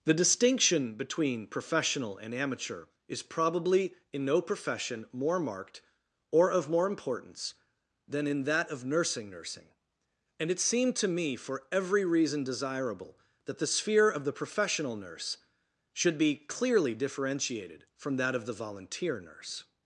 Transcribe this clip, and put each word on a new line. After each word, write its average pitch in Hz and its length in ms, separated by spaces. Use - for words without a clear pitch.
The 160 120
distinction 175 800
between 127 500
professional 123 720
and 110 160
amateur 120 520
is - 140
probably 175 720
in 139 140
no 147 160
profession 123 720
more 151 260
marked 104 420
or 170 180
of 165 220
more 170 160
importance - 680
than 147 180
in 143 200
that 156 260
of 131 120
nursing 135 460
nursing, 85 380
and 160 100
it 180 100
seemed 247 360
to 214 120
me 170 280
for 135 360
every 196 320
reason 160 400
desirable 127 720
that 135 140
the 151 80
sphere 214 420
of 151 160
the 139 80
professional 151 600
nurse 90 420
should 170 240
be 151 200
clearly 202 480
differentiated 131 920
from 139 220
that 127 160
of 117 140
the 120 60
volunteer 104 680
nurse. - 440